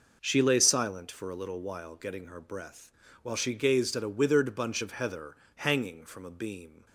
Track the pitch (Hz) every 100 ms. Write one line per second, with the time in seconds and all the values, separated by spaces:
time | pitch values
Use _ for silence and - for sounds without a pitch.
0 | _ _ - 135 131 123 - 131 113 92
1 | 87 - 95 90 95 90 95 92 82 82
2 | 101 95 87 87 82 98 80 - - _
3 | - - 123 113 135 110 139 131 117 123
4 | 107 104 143 147 127 110 117 107 110 -
5 | 123 90 76 - _ - 147 143 104 82
6 | 80 - 92 87 110 92 82 78 _